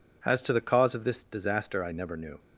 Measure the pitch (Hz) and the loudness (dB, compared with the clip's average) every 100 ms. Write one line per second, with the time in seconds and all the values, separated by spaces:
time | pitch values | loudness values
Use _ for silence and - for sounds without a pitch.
0 | _ _ 117 123 - 117 - 123 127 120 | _ _ 0 0 2 0 4 4 4 2
1 | 113 120 - 107 98 107 - 98 87 85 | -4 -6 -8 -4 0 -2 -2 -4 -4 -4
2 | 90 82 80 71 _ | -6 -6 -10 -12 _